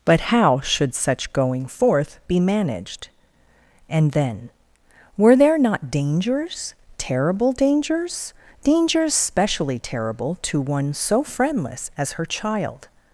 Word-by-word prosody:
But 165 -1 +5
how 220 - +4
should 135 -2 0
such 135 -3 -1
going 130 -1 -1
forth 150 - 0
be 180 0 +1
managed? 195 +2 -2 0.8
And 155 -3 +2
then, 120 -6 -2 0.7
were 225 +5 +8
there 295 +4 +6
not 195 - 0
dangers, 185 - -2 0.2
terrible 180 - 0
dangers, 295 +6 -1 0.3
dangers 320 +1 +3
specially 175 - +1
terrible 115 +8 -6
to 150 - -1
one 140 +1 -3
so 215 - +1
friendless 245 - -3
as 140 -1 -3
her 165 - -5
child? 215 +3 -5
180 Hz, 120 wpm, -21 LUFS, -, 0.8 s, were